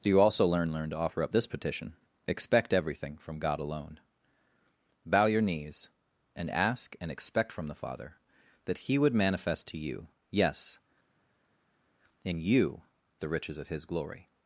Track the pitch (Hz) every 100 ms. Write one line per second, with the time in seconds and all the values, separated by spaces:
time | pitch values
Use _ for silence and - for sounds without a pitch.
0 | 104 95 104 - 92 87 82 78 78 78
1 | 82 - 78 110 - - 78 - - -
2 | _ _ - 87 - 117 - 92 78 73
3 | 71 76 - 78 78 73 73 76 73 80
4 | _ _ _ _ _ _ _ _ _ _
5 | 80 95 110 110 104 80 73 - - _
6 | _ _ _ - 85 80 101 127 - -
7 | 82 71 - 113 110 - 76 73 - 64
8 | 71 - _ _ _ _ - 90 - 139
9 | 143 117 95 92 - 80 - 80 76 55
10 | - _ _ 98 87 - - - _ _
11 | _ _ _ _ _ _ _ _ _ _
12 | _ _ 95 85 82 131 80 - _ _
13 | _ _ 76 80 - 76 69 78 - 85
14 | 71 - - _